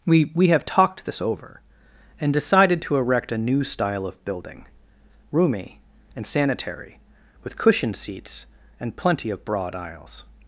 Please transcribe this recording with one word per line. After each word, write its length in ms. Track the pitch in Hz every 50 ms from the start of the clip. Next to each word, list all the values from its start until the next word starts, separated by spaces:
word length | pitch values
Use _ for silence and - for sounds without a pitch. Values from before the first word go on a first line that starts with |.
| _
We 260 | 175 165 160 151 147 -
we 140 | 165 185
have 180 | 170 170 151 -
talked 400 | - - - 190 185 - - -
this 160 | - - -
over 400 | 90 113 107 82 - - - - _ _ _ _ _ - - - - - - -
and 140 | 151 147 143
decided 480 | 147 - - 196 190 196 180 180 165 -
to 140 | - 147
erect 340 | 135 127 120 127 120 - -
a 60 | 117
new 260 | 110 113 120 131 143 135
style 420 | - - - 104 101 101 98 95
of 160 | 92 - _ _
building, 400 | 98 95 90 80 82 71 - - - - - _ _ _ _ - _ _ - - _
roomy 480 | - 156 180 156 117 98 - - - - _ _ _ - _ _ -
and 100 | 131 107
sanitary, 760 | - - 147 143 139 127 - - - 85 - - - - - _ _ _ _ _ _ _ -
with 160 | - - - -
cushioned 380 | - - - - - 113 98
seats 500 | - - - 98 98 - - - - - - _ - - - - _
and 180 | 123 117 -
plenty 320 | - - 180 170 - - 113
of 140 | 101 92
broad 320 | - - 107 98 92 90 90
aisles. 500 | 90 87 85 82 76 - - - - - - - - -